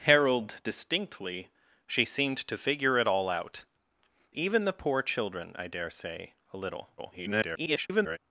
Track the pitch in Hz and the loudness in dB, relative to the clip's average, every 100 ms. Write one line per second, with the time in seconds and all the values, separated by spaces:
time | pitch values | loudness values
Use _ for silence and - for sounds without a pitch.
0 | - 147 139 127 107 - 113 - - 175 | 10 8 8 4 0 -6 -2 -2 0 -2
1 | 202 - 92 90 92 _ _ _ - - | -2 -8 -8 -8 -10 _ _ _ -4 0
2 | 113 - 139 131 - 107 135 147 135 123 | 0 0 0 -2 -4 -2 -2 2 2 4
3 | 113 98 92 87 85 - - _ _ _ | 4 2 2 -2 -4 -12 -18 _ _ _
4 | _ _ _ - 180 220 202 185 151 131 | _ _ _ -4 0 2 0 -2 0 0
5 | - - 104 90 85 90 90 87 85 - | 0 -2 -4 -6 -10 -10 -8 -6 -6 -6
6 | 90 85 90 _ _ 95 95 85 - - | -8 -10 -14 _ _ -8 -8 -8 -12 -16
7 | - - 190 202 175 165 160 147 - 196 | -16 -10 -2 0 0 -4 -2 -2 0 -2
8 | 196 165 _ | -2 -6 _